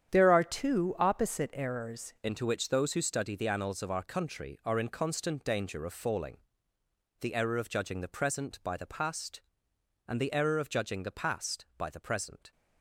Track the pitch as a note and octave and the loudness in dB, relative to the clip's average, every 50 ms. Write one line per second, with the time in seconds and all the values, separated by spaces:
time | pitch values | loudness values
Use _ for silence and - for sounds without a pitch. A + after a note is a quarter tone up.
0 | _ _ - F#3 F#3+ F#3 F3 E3+ E3+ - - - - C#4 C#4 F#3+ E3+ F#3 - - | _ _ 6 8 10 10 10 8 6 4 -4 -2 0 2 2 4 2 2 2 2
1 | F3 F#3 G#3 - D3+ - - - D3 - - C#3 C#3 B2+ B2 B2 A#2 A2+ A#2 A#2 | 2 2 4 2 0 -2 0 -2 -4 -4 -2 -4 -4 -2 -2 -4 -6 -6 -8 -10
2 | - - - _ - A2 G#2+ - B2 A#2 A#2 - - - C3 C3 C#3+ C#3+ - - | -12 -14 -14 _ -4 -4 -2 0 2 0 2 0 0 2 2 2 2 2 0 0
3 | - - - A#2 G#2 - G#2 F#2+ G#2+ G#2+ G2+ G2+ G2 G2 F#2+ - G#2+ F#2 F#2+ F#2 | -2 0 0 -2 -2 -2 -2 -2 0 0 0 0 0 -2 -2 -4 -4 -2 -2 -2
4 | F#2 - - F#3 F3 D3 - - D2 C#2 C#2+ - _ A#2 A2+ A2+ A2+ A#2+ - - | -2 -2 -4 -4 -4 -4 -6 -8 -10 -10 -10 -6 _ 0 0 0 0 -2 -2 -2
5 | D#3+ E3 D#3 - - F3 D#3 C3+ _ - A2+ G#2 G2+ F2+ - D#2 D2+ F2 - - | -2 -2 -2 -2 -4 -4 -4 -4 _ 0 0 0 0 -4 -6 -6 -6 -6 -8 -4
6 | - A#2+ A2 F#2+ D2+ C2 - - _ _ _ _ _ _ _ _ _ _ _ _ | -2 -2 0 0 -4 -6 -10 -16 _ _ _ _ _ _ _ _ _ _ _ _
7 | _ _ _ _ - A#2+ A#2 A#2 A2+ A2+ A#2 A#2 A2+ - - G#2+ G2 - F#2+ F#2 | _ _ _ _ -6 -2 0 0 0 2 0 -2 -2 -2 -2 -2 -2 -2 -4 -6
8 | F2+ F2 - - C#3+ C#3 - - C#3 C3 - - _ F#2 F2+ - F2+ - - - | -6 -6 -4 -2 -2 0 0 -2 -6 -8 -10 -8 _ -6 -6 -6 -8 -12 -6 -4
9 | D#3 D#3+ D#3+ - - - - - _ _ _ _ _ _ _ _ _ _ _ _ | -4 -4 -4 -6 -10 -10 -12 -16 _ _ _ _ _ _ _ _ _ _ _ _
10 | _ - A#2 A#2 C3+ C#3+ - D3 D3 D#3 D#3 D#3 C#3+ - - A#2+ G#2+ - G#2+ F#2+ | _ -4 -2 0 0 2 2 2 2 4 2 0 -2 0 -2 -2 0 0 -4 -4
11 | F#2 G2+ - - - E3 A2+ - - - - - - _ _ _ F2 D#2+ - E2+ | -4 -6 -6 -4 -2 -2 -2 -2 -4 -6 -6 -8 -10 _ _ _ -6 -6 -6 -10
12 | - - A#2 G2+ - - - - _ - _ _ _ _ _ _ | -4 -2 -2 -2 -2 -8 -12 -18 _ -20 _ _ _ _ _ _